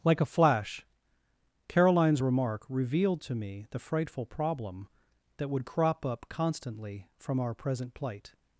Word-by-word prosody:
Like 165 -2 +5
a 160 - +4
flash, 140 -11 +3 0.8
Caroline's 170 -5 +6
remark 125 -5 +1
revealed 150 +8 +1
to 125 - -5
me 100 -1 -8
the 125 - -6
frightful 150 -3 -4
problem 110 - -5 0.5
that 145 -1 -4
would 135 -3 -2
crop 160 -1 +1
up 120 -3 -5
constantly 110 - -5
from 135 -2 -2
our 120 -2 -2
present 125 -1 -5
plight. 120 -9 -9
130 Hz, 140 wpm, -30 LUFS, 115-160 Hz, 0.8 s, Caroline's